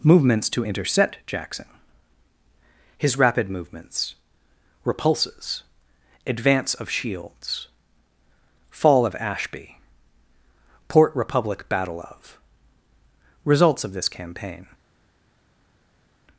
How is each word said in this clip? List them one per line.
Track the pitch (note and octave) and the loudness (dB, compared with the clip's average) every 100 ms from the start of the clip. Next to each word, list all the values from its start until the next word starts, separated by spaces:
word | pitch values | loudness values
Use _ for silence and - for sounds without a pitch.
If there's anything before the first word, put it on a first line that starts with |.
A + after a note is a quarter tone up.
Movements | D3+ F3 C3 A2 - | 8 8 6 2 -2
to | - | -4
intercept | G#2+ G2 - - G3 - - | -4 -6 -2 0 0 -2 -10
Jackson. | F2+ - - - _ _ _ _ _ _ _ _ _ _ _ _ _ | -10 -8 -14 -16 _ _ _ _ _ _ _ _ _ _ _ _ _
His | C#3+ C3+ | -2 4
Rapid | B2+ A#2+ F#2+ | 4 4 -4
Movements. | F#2 E2 E2 - - - - _ _ _ _ _ _ B2+ | -6 -10 -16 -12 -10 -10 -12 _ _ _ _ _ _ -4
Repulses. | - D#3+ D3+ - - - - _ _ _ _ _ _ - | 0 0 0 -4 -8 -12 -12 _ _ _ _ _ _ -6
Advance | A2+ B2+ C3+ - | 0 2 2 -2
of | - G#2+ | -8 -6
Shields. | - A#2 F#2 F2 _ - - - _ _ _ _ _ _ _ _ _ _ | -6 -6 -8 -10 _ -10 -10 -12 _ _ _ _ _ _ _ _ _ _
Fall | - D#3 C3+ A#2 | 2 4 4 2
of | E2 | -4
Ashby. | A2 G2 - E2 E2 - _ _ _ _ _ _ _ _ _ _ _ | -6 -6 -8 -10 -16 -20 _ _ _ _ _ _ _ _ _ _ _
Port | D#3 D#3 C3+ | 4 4 2
Republic, | A2+ B2+ A2 G2 - | -2 -2 -2 -8 -4
Battle | F#2+ F2+ E2+ | -4 -4 -8
of. | - - - - _ _ _ _ _ _ _ _ _ _ | -12 -20 -20 -20 _ _ _ _ _ _ _ _ _ _
Results | D3 D3 E3+ C3+ | 0 4 4 2
of | G2+ | -6
this | F#2+ - | -6 -8
Campaign. | - F2 F2 G2+ E2+ - _ _ _ _ _ _ _ _ _ _ _ _ _ _ _ _ | -8 -12 -10 -12 -12 -18 _ _ _ _ _ _ _ _ _ _ _ _ _ _ _ _